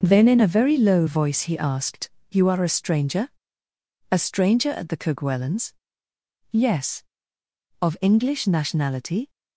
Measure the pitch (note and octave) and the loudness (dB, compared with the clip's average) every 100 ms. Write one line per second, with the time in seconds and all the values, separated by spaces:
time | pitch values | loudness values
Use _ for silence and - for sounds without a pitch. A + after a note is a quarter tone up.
0 | F3 G3 A3+ B3 G3+ G3+ C4 D4+ G#3 F#3 | 4 6 6 6 4 2 2 2 4 4
1 | D#3+ D#3 D3 C#3 - E3 D3+ C3+ - - | 2 0 -2 -2 -6 -4 -4 -4 -6 -10
2 | - - _ F#3+ F#3 F#3 F3 - - D#3 | -18 -18 _ 0 0 0 -2 -4 -2 -2
3 | C#3+ F3+ B3+ _ _ _ _ _ _ _ | -2 -4 -6 _ _ _ _ _ _ _
4 | _ F3+ - - F#3+ A#3 D4 - E3+ D#3+ | _ -4 -2 0 2 2 0 -6 -8 -6
5 | - C#3 C#3 C3 B2+ G#3 - _ _ _ | -4 -4 -4 -4 -4 -6 -8 _ _ _
6 | _ _ _ _ _ A3 B3 D#3 - - | _ _ _ _ _ 0 0 0 -4 -10
7 | _ _ _ _ _ _ _ _ E3+ D#3 | _ _ _ _ _ _ _ _ -4 0
8 | F#3+ A3 B3+ C#4+ G3+ E3 D3 D#3 C#3 C3 | 2 2 2 -2 -2 -2 -2 -2 -2 -4
9 | - F#3 C#4 _ _ | -6 -6 -6 _ _